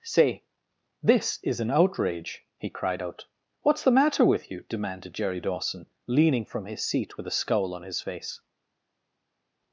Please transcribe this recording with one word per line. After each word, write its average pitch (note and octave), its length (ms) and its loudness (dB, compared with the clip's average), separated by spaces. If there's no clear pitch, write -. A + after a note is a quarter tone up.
"Say, C3+ 420 2
this - 400 2
is A#2 160 -2
an A2+ 100 0
outrage!" A#2 760 0
he G2+ 140 -6
cried F#2 320 -4
out. F2 240 -8
"What's D4 200 2
the C4 80 4
matter C4+ 340 4
with B2+ 240 2
you?" F2 200 -8
demanded F#2+ 440 -6
Jerry F#2 280 -2
Dawson, F2+ 460 -6
leaning C3+ 380 2
from G2 220 -8
his G#2 180 -8
seat - 320 -4
with F2+ 100 -8
a F2+ 60 -6
scowl G2 420 -2
on F2 80 -10
his F#2 180 -8
face. - 440 -10